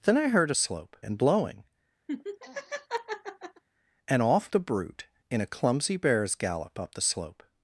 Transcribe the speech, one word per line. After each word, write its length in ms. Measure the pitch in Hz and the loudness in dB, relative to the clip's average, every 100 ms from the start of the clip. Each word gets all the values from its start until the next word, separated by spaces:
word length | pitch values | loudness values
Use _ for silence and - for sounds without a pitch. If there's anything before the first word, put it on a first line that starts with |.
Then 140 | - 254 | 6 4
I 120 | 302 | 4
heard 200 | 220 156 | 4 4
a 60 | 135 | 2
slope 400 | - 85 - - | 0 -4 -10 -14
and 140 | - 104 | -8 2
blowing, 460 | 131 208 - 101 - _ _ _ - 285 403 403 523 523 - 571 _ 466 - 415 403 - 370 _ _ _ _ _ - | 4 4 0 -6 -20 _ _ _ -10 -8 -8 -12 -12 -14 -10 -12 _ -8 -6 -10 -10 -14 -18 _ _ _ _ _ -2
and 140 | 131 | 2
off 320 | 117 180 - | 4 2 2
the 80 | 196 | -2
brute 460 | 180 104 87 - - _ _ | 0 -2 -2 -12 -20 _ _
in 80 | 117 | -4
a 80 | 101 | -4
clumsy 480 | - 131 131 - 185 | 0 0 0 -2 0
bear's 400 | 156 113 104 - | 2 2 0 -2
gallop 420 | 95 85 78 - | -2 -4 -6 -8
up 160 | 90 | -10
the 80 | - | -4
slope. 400 | - - 80 - _ _ | -4 -4 -8 -12 _ _